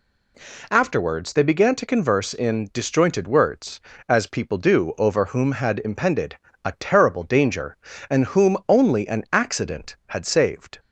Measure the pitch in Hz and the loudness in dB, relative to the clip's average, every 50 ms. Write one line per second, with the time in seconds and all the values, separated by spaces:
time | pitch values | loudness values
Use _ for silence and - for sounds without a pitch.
0 | _ _ _ _ _ _ _ - - - - - - - 208 226 247 - - 120 | _ _ _ _ _ _ _ -20 -20 -20 -20 -20 -8 -2 0 0 0 0 -2 -2
1 | 87 82 80 80 90 - - 151 147 147 160 156 202 240 262 - 240 - 254 233 | -2 -2 -4 -4 -6 -2 0 0 2 2 2 2 2 2 2 -2 -4 -2 -2 0
2 | 170 123 101 98 95 - - - 123 117 110 110 107 98 _ 120 110 - - 156 | 2 2 2 2 0 -4 -6 -4 -2 -2 0 -2 -4 -6 _ -8 -8 -2 2 2
3 | 170 175 - - 87 98 123 151 113 76 - _ - - - - _ - - - | 2 2 0 -4 -4 2 2 2 2 2 -2 _ -14 -18 -18 -18 _ -20 -20 -20
4 | - - 123 113 101 - - 131 110 _ 107 92 90 190 202 123 87 80 - - | -2 2 2 2 2 -2 -6 -6 -4 _ -4 0 2 2 2 2 2 -2 -2 0
5 | 104 107 95 104 98 - - 127 127 139 135 - 135 113 104 - - 107 101 - | 0 2 2 0 -2 0 -2 -2 -2 -2 -2 -2 -2 -2 -2 -2 -4 -6 -6 -2
6 | 156 190 160 110 80 71 - _ _ _ _ _ - 95 - _ - - 180 202 | -2 -2 0 -2 -4 -6 -12 _ _ _ _ _ -8 -8 -8 _ -4 2 4 4
7 | 175 117 85 90 82 - 123 135 147 123 - - 69 71 - _ _ - - - | 4 4 2 -4 -4 0 2 2 2 2 0 -4 -8 -10 -14 _ _ -20 -20 -20
8 | - - 143 135 127 - - 190 202 190 190 190 _ - 196 247 269 208 127 104 | -6 -2 0 0 0 2 2 2 2 4 2 0 _ 4 4 4 6 4 2 0
9 | 104 - 113 110 - _ - 202 240 - - - 104 80 82 73 - - - _ | 0 -2 -4 -6 -4 _ -2 -2 -2 -2 -6 -6 -6 -6 -6 -10 -12 -16 -20 _
10 | _ _ - 98 85 - - 165 135 92 67 - - - - - _ _ | _ _ -8 -8 -6 0 2 2 2 2 0 -8 -18 -20 -20 -20 _ _